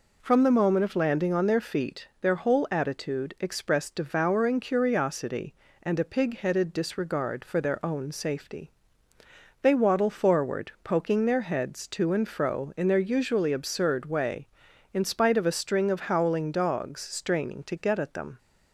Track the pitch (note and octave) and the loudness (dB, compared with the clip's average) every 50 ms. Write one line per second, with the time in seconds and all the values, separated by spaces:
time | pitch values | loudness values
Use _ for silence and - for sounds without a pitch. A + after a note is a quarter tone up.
0 | _ _ _ _ _ - B3 B3+ C4 C4 B3 A#3 G#3 G3 F#3+ F#3 G3 G3 - F3+ | _ _ _ _ _ 4 4 6 6 6 6 6 6 4 4 4 2 0 0 0
1 | D#3+ D#3 D3 D3+ F3 F3 F3+ F3 F#3 G#3 A3 A#3 - - - D3+ B2+ - - - | 2 2 2 2 2 0 2 2 2 2 2 0 0 -2 -2 -2 -2 -2 -6 -12
2 | - _ _ _ - F#3 F3+ F3 - A#3+ B3 C#4 C#4+ - F#3+ E3 C#3+ C#3 C#3 - | -20 _ _ _ 0 0 0 0 2 2 2 2 2 0 -2 -2 -2 -2 -4 -6
3 | - D#3 C3+ C3 C3 D#3 - _ - F3+ - - - - D#3+ C#3+ - - _ - | -6 -6 -4 -4 -4 -6 -6 _ -8 -6 -6 -8 0 0 0 0 0 -4 _ -6
4 | D#3 C#3 - D#3+ D#3+ F3 F#3+ G#3+ A3+ A#3 B3+ B3+ - - C4 B3 B3 B3 A#3+ F#3 | -6 -2 -2 0 2 2 2 2 2 0 0 -2 -2 -2 0 0 2 2 2 0
5 | C#3 C3+ - - - B2 B2 A#2 - - _ _ _ _ _ _ _ E3+ F3 D#3+ | 0 -2 -4 -6 -6 -6 -4 -6 -6 -8 _ _ _ _ _ _ _ -2 0 0
6 | D#3+ - - C4 C4+ A#3+ A#3 - - F#3 F3+ F#3 F#3 E3 - D#3+ E3 - - - | -2 -2 0 0 0 0 -2 -2 -2 0 2 2 0 0 -2 -4 -6 -4 -6 -8
7 | F3+ E3 E3 D3 C3 A#2+ A#2 C3 - - - E3+ D3 C#3+ C#3 - - E3+ D#3 C#3+ | -6 -2 -2 -2 -2 -2 -4 -8 -10 -4 -4 -2 0 0 -2 -2 -2 -4 -4 -4
8 | C3 C#3+ D3+ - - D#3+ C#3+ D3 - _ - - - - _ _ _ _ _ _ | -6 -8 -8 -6 -4 -4 -4 -4 -8 _ -14 -14 -14 -16 _ _ _ _ _ _
9 | _ _ _ _ - _ - - - - _ _ - C4+ C#4+ B3 A3+ G3+ F#3 F#3+ | _ _ _ _ -20 _ -20 -20 -20 -20 _ _ 2 4 4 6 4 4 4 4
10 | G#3 G#3 - - - F#3+ F3+ D#3 C#3 B2 - - - - - _ _ - D#3+ E3 | 2 0 0 2 4 4 4 4 2 0 -4 -6 -8 -10 -16 _ _ -2 -2 -2
11 | - - G#3 G#3+ A3 A#3 B3 B3+ G#3+ E3+ E3+ C3+ B2+ C3 C#3 - - - - - | 0 0 0 2 2 2 0 0 -2 -2 -2 -2 -2 -4 -6 -14 -14 -12 -4 -2
12 | F3+ E3 F3+ G#3 A3 - - - D3+ C3+ - C3 C3+ C#3+ - - F3+ F#3 F#3+ F#3+ | 0 0 2 0 -2 -4 -2 -2 -2 -2 -2 -4 -6 -8 -6 -2 0 2 2 2
13 | F#3+ G3 A#3+ C4+ B3+ - A#3+ G#3+ F3 D3+ C#3+ C3 C#3 - - - F#3 E3 C3+ B2+ | 2 0 -2 -2 0 0 0 0 2 0 0 -2 -4 -6 -4 0 0 0 0 -2
14 | - D3+ D#3 D#3 C3+ A#2 - - C#3+ _ _ _ - - _ _ _ _ - F#3+ | -2 -4 -2 -2 -2 -2 -4 -6 -10 _ _ _ -20 -20 _ _ _ _ -4 -2
15 | F#3+ - - - A3+ A3+ A3+ A3 F3+ E3+ E3 - - - G3+ G3 F#3+ G3+ F#3+ F3+ | -2 -2 2 2 4 6 6 4 4 2 0 0 -4 -2 0 0 2 2 0 -2
16 | - - G3 E3 E3+ E3+ E3 D#3+ D#3 D#3 D3+ F3+ F3+ F3 C3+ - - - C#3+ - | -2 -2 0 2 2 2 0 0 -2 -2 0 0 0 0 0 -2 -6 -10 -12 -14
17 | - - - - - - F3+ D#3+ C#3+ - G2 - C#3+ - F3+ E3 - G3+ G#3+ G3+ | -14 -10 -12 -8 -2 -2 0 0 -2 -6 -8 -12 -10 -10 -10 -4 -2 -2 0 0
18 | D3 - _ - D2 - C#3 - _ _ _ _ _ _ | -4 -6 _ -10 -10 -10 -14 -18 _ _ _ _ _ _